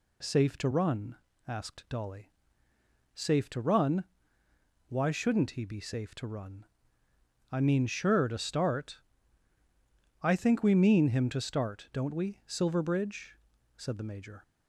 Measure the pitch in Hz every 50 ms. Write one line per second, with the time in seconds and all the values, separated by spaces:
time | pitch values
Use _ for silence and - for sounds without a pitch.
0 | _ _ _ _ - - - 147 139 139 - - - 131 120 165 190 175 123 104
1 | 101 117 123 _ _ _ _ _ _ - 120 107 - - _ - - _ - 117
2 | 107 98 95 101 101 _ _ _ _ _ _ _ _ _ _ _ _ _ _ _
3 | _ _ _ - - - 156 143 127 - - 123 113 143 202 220 151 139 160 190
4 | 185 _ _ _ _ _ _ _ _ _ _ _ _ _ _ _ _ _ 123 127
5 | 135 151 151 - - 233 240 220 139 - - 123 113 101 110 104 - - - 117
6 | 107 - - - - 110 110 104 95 95 95 98 104 _ _ _ _ _ _ _
7 | _ _ _ _ _ _ _ _ _ _ - 131 139 143 139 135 127 120 - -
8 | - 185 220 196 139 113 117 113 - - - 147 180 170 120 135 147 - - -
9 | _ _ _ _ _ _ _ _ _ _ _ _ _ _ _ _ _ _ _ _
10 | _ _ _ _ - 160 185 - - 233 233 - - 208 196 185 185 208 220 180
11 | 151 139 113 131 127 120 - 135 - - - 151 123 107 104 - - _ - 131
12 | 127 147 147 160 185 196 202 _ _ - - - 180 170 165 175 160 165 175 185
13 | 208 208 - - - - - _ _ _ _ _ _ _ _ - - - 117 104
14 | 107 107 101 101 98 107 104 98 _ _ _ _ _